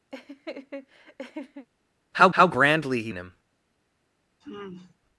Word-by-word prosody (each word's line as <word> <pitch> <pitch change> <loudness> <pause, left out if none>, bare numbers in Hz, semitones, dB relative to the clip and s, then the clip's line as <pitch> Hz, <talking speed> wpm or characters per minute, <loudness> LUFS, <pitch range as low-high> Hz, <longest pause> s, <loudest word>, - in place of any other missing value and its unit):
How 190 - +4
how 180 - +3
grandly 140 -4 -1
he 110 - -13
in 110 - -13
him! 90 0 -18
130 Hz, 70 wpm, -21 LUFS, 110-155 Hz, -, How